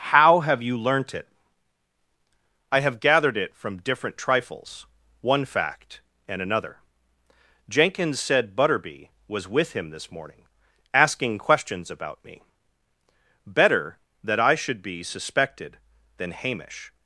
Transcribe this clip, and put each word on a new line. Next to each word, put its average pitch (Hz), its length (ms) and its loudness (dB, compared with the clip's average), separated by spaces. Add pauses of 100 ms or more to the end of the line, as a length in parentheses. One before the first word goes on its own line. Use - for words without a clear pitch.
"How 165 360 8
have 143 200 0
you 120 160 -4
learnt 131 360 -2
it?" - 160 -10 (1400)
"I 135 100 4
have 131 180 -2
gathered 147 380 4
it 95 180 -6
from 98 260 -8
different 123 360 -6
trifles; - 720 -4 (340)
one 135 240 0
fact - 560 -6 (260)
and 95 140 -8
another. 98 380 -6 (920)
Jenkins 165 500 2
said 117 360 0
Butterby 95 560 -2 (160)
was 101 200 -8
with 143 260 -2
him 87 180 -8
this 78 200 -16
morning, 78 360 -18 (460)
asking 131 440 2
questions 101 520 0
about 78 360 -12
me. - 160 -20 (1040)
Better 98 520 2 (240)
that 107 160 0
I 131 160 4
should 123 260 -6
be 90 220 -10
suspected - 760 -4 (400)
than 87 140 -8
Hamish. - 600 -10 (140)